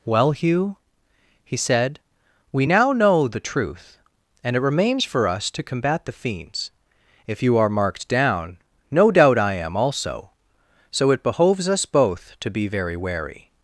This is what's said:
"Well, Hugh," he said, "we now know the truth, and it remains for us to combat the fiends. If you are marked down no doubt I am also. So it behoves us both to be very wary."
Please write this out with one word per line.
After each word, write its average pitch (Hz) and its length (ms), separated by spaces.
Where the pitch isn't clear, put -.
"Well, 117 280
Hugh," 175 460
he - 120
said, 127 440
"we 135 140
now 220 300
know 196 340
the 110 140
truth, - 560
and 123 140
it 123 60
remains 190 420
for 113 240
us 92 240
to - 180
combat 139 360
the 123 80
fiends. - 580
If 110 160
you 120 140
are 107 120
marked 101 380
down 98 520
no 202 220
doubt 147 260
I 101 180
am 85 200
also. 104 560
So 139 220
it 131 100
behoves 180 460
us 190 160
both 113 560
to 117 100
be 104 200
very 90 260
wary." 87 540